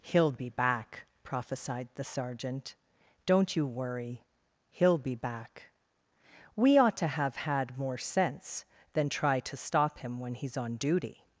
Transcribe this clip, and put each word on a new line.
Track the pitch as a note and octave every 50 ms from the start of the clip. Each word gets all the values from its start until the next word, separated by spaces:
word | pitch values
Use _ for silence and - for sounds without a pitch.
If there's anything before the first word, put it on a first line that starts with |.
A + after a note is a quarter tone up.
"He'll | _ - - F3 E3 D3+
be | B2+ - B2 B2
back," | - - B2 B2 B2 A#2 A2 _ - - - _ _ _ _
prophesied | - C#3 B2+ A#2+ - C3+ - - - B2+ B2 B2+ A#2+ _
the | - A#2
Sergeant. | - - C#3+ B2 B2+ B2 A#2 - B2+ B2+ C3+ - - - _ _ _ _ _ _ _ _ _ _
"Don't | - F#3 F#3+ F#3+ - -
you | E3 D3
worry. | C3+ A#2 B2 B2+ B2 B2 B2 A#2+ A#2+ B2 B2 _ _ _ _ _ _ _ _ _ _
He'll | _ - F3+ F3+ F3
be | D3+ B2 C3+ B2
back. | A#2 - B2 A#2 A2+ A2+ - _ - - - _ _ _ _ _ _ _ _ _ _ _ _ - - - - _
We | G#3 A3+ C4+ C#4
ought | C#4 B3+ A3 -
to | - E3+
have | D3+ C3+ D3+ C#3+ C#3 -
had | - - D#3 C#3+ C#3 C3 B2 B2
more | C3 C3+ C3+ B2+
sense | B2 - - - F#3+ F3+ C#3 C#3+ - - - - - - _ _ _ _ _ _
than | D#3 D3 C#3+
try | - - - C#3+ C3+ C3
to | - - -
stop | C3 - - - D3+ D3 D3+ - -
him | - A#2+ B2 B2
when | B2 B2 B2
he's | - C#3 C3 -
on | C#3 A#2+ A#2 A#2
duty. | A2 - C#3+ E3 F3+ - A2 - _ _ _ _ _